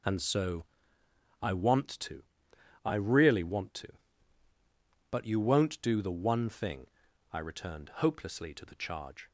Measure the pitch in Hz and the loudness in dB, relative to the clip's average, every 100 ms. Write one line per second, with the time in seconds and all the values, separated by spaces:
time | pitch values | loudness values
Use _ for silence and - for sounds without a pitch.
0 | - 95 - 104 92 85 - _ _ _ | 0 -2 0 -2 -2 -4 -10 _ _ _
1 | _ _ _ _ 90 92 107 131 139 - | _ _ _ _ -2 0 4 2 0 -10
2 | - 69 - _ _ - - - 104 107 | -10 -12 -18 _ _ -20 -20 -8 -2 -2
3 | 101 131 151 107 85 101 95 - - - | 4 6 8 6 0 -4 -6 -12 -14 -20
4 | _ _ _ _ _ _ _ _ _ _ | _ _ _ _ _ _ _ _ _ _
5 | _ 123 110 107 107 143 156 - 120 110 | _ -4 0 0 6 6 4 0 0 0
6 | 95 87 104 117 117 - 101 67 64 _ | 0 -2 0 2 0 -4 -6 -6 -14 _
7 | _ _ _ 82 80 - 87 78 71 - | _ _ _ -8 -6 -8 -8 -8 -12 0
8 | 160 151 - - 82 71 - - - 80 | 0 0 -12 -8 -10 -10 -16 -14 -8 -8
9 | 69 - - | -8 -14 -18